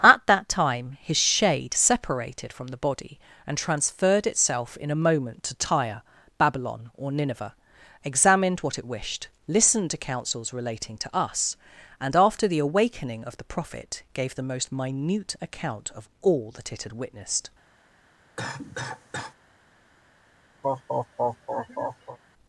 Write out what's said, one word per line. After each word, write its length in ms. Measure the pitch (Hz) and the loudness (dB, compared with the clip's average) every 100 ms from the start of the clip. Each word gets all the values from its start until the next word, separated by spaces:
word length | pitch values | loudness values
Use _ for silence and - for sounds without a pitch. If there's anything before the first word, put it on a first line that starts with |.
At 180 | 214 262 | 10 8
that 240 | - 196 - | 6 2 2
time 480 | - 151 123 127 135 | 0 2 0 -6 -12
his 180 | - 160 | -2 0
shade 580 | - - 208 135 127 | 2 4 2 2 -2
separated 760 | - - 247 - 131 117 - 123 | 0 2 2 0 -4 -4 -10 -14
from 160 | - 127 | -12 -12
the 80 | 127 | -4
body 420 | 143 135 - - - - | -2 -2 -8 -20 -20 -16
and 120 | - 143 | -6 -4
transferred 680 | - 147 - - 190 202 208 | 0 0 0 2 4 4 2
itself 500 | - - 123 120 - | 0 0 0 -6 -6
in 140 | 147 | -2
a 120 | 151 | 2
moment 400 | 165 156 123 - | 4 4 0 -8
to 100 | - | -10
Tyre, 480 | - - 160 117 104 _ - _ _ | -6 0 2 0 -6 _ -20 _ _
Babylon, 520 | 151 143 123 113 117 | 2 2 -6 -8 -12
or 160 | - 143 | -10 -4
Nineveh, 420 | 143 143 117 104 - _ - - - | -2 -2 -4 -8 -12 _ -20 -20 -10
examined 560 | 143 127 196 190 185 180 | -4 4 6 6 4 0
what 180 | 143 - | -4 -4
it 80 | 120 | -8
wished, 400 | 110 - - - _ - | -8 -6 -10 -12 _ 0
listened 420 | 190 - 226 165 | 4 4 4 0
to 60 | 151 | -4
counsels 560 | - 127 - 120 113 | -4 -4 -4 -6 -6
relating 440 | 123 120 113 - 110 | -6 -6 -6 -10 -10
to 180 | - 185 | -4 -2
us, 400 | 143 - - - - - - - | -2 -2 -4 -6 -16 -20 -20 -8
and 160 | 135 | 2
after 320 | 170 202 - 208 | 6 6 6 2
the 120 | 160 | 2
awakening 640 | 143 180 233 - 135 113 | 2 4 2 0 -8 -6
of 120 | 117 - | -10 -14
the 60 | |
prophet 580 | - - - - - - - | -8 -8 -6 -12 -10 -12 -10
gave 240 | - 131 - | -6 -4 -4
the 60 | |
most 280 | 131 127 - | -4 -4 -4
minute 640 | 135 131 135 151 208 190 - | -4 -4 -2 0 0 -2 -10
account 500 | - - 160 107 - - | -10 -6 -6 -6 -10 -12
of 100 | - _ | -18 _
all 320 | 196 151 110 | 2 2 0
that 180 | - - | -12 -12
it 120 | 113 | -10
had 100 | 131 | -10
witnessed. 580 | 113 - 104 92 - - _ _ _ _ _ _ _ _ - - - - - - - _ - - _ _ _ _ _ _ _ _ _ _ _ _ _ 139 131 - 127 123 - 120 117 - 123 - 247 - - - 247 _ _ | -10 -10 -10 -4 -4 -4 _ _ _ _ _ _ _ _ -10 -10 -10 -12 -10 -10 -12 _ -12 -12 _ _ _ _ _ _ _ _ _ _ _ _ _ -2 -2 -2 -4 -4 -2 -2 -2 -8 -6 -6 -6 -8 -8 -18 -20 _ _